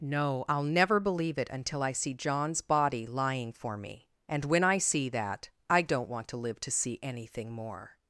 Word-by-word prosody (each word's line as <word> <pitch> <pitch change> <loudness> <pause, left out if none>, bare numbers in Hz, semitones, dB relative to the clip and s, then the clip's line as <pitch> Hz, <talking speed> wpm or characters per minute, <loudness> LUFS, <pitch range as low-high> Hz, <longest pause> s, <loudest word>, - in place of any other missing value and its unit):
"No, 145 -2 -1
I'll 145 -1 +1
never 185 +8 +5
believe 170 -6 -1
it - - -2
until 135 +2 -4
I 135 - +1
see 135 +2 -1
John's 145 +4 -1
body 145 -6 +2
lying 130 -1 -2
for 115 -2 -8
me. 105 +3 -13 0.2
And 145 -2 -2
when 170 +4 +4
I 190 +1 +6
see 155 -8 +3
that, 110 -5 -4 0.2
I 175 0 +7
don't 135 -8 -1
want 115 -2 -8
to - - -8
live 120 -3 -6
to - - -6
see 120 -2 +1
anything 120 -3 -8
more." 110 -2 -11
135 Hz, 200 wpm, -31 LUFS, 120-150 Hz, 0.2 s, I